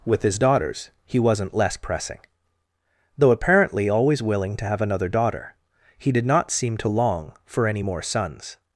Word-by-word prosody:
With - - 0
his 105 -1 +1
daughters 130 +3 +1
he 125 - -1
wasn't 110 -5 +1
less - - 0
pressing. - - -7 1.0
Though 140 -3 +7
apparently 120 - +3
always 125 +5 +2
willing 100 -2 -2
to 115 - -7
have 105 +2 -3
another 95 -4 -1
daughter, 115 +2 -2 0.4
he 140 - -1
did 120 -2 +1
not 160 +7 +2
seem 115 -3 -1
to 115 - -4
long 105 -7 -1
for 120 -3 -1
any 105 -2 -3
more 95 -5 -5
sons. - - -5
110 Hz, 170 wpm, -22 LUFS, 100-125 Hz, 1.0 s, Though